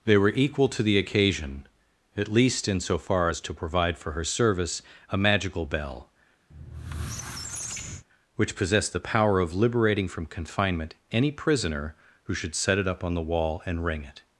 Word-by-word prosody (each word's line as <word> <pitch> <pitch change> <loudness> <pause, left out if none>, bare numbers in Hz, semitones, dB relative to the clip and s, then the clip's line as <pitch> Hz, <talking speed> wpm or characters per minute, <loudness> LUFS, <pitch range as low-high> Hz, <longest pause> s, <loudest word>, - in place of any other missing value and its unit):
They 105 -2 +7
were 100 +2 +5
equal 140 +2 +3
to - - -2
the 105 -3 +4
occasion, 80 -10 +1 0.5
at 105 +1 -2
least 120 +2 +4
in 100 -3 +1
so 90 - -1
far 90 -3 +1
as 85 - -1
to - - -7
provide 85 0 -1
for 80 - -8
her 85 +1 -5
service 90 -3 +1 0.3
a - - -2
magical 95 -4 +2
bell, 75 -5 -6 2.3
which - - -1
possessed - - +2
the - - -3
power 105 -3 +3
of 90 -2 -1
liberating 110 -3 +3
from 85 - -8
confinement 80 0 -3 0.2
any 135 +7 +3
prisoner 80 - -1 0.3
who - - -5
should - - -5
set 95 +1 +3
it 100 -2 +1
up 90 0 -5
on 85 0 -2
the 85 - -2
wall 80 0 -2
and 85 -2 -4
ring 80 -3 -3
it. 75 +1 -18
90 Hz, 170 wpm, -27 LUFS, 80-105 Hz, 2.3 s, They